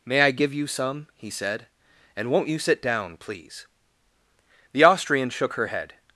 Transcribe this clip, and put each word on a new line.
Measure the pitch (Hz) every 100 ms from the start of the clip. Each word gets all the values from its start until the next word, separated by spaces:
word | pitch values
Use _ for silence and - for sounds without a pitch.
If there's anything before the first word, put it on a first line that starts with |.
"May | - 135
I | 143
give | 131 147
you | 147 147
some?" | - 131 147 151
he | _ 107
said. | - 98 113 - _ _ _ _
"And | - 117
won't | 165 147
you | 156
sit | - 151
down, | 123 113 92 82
please?" | - 95 76 - - _ _ _ _ _ _ _ _ _ _
The | 131
Austrian | 160 190 - 139 127
shook | - 131
her | - 107
head. | 98 78 - _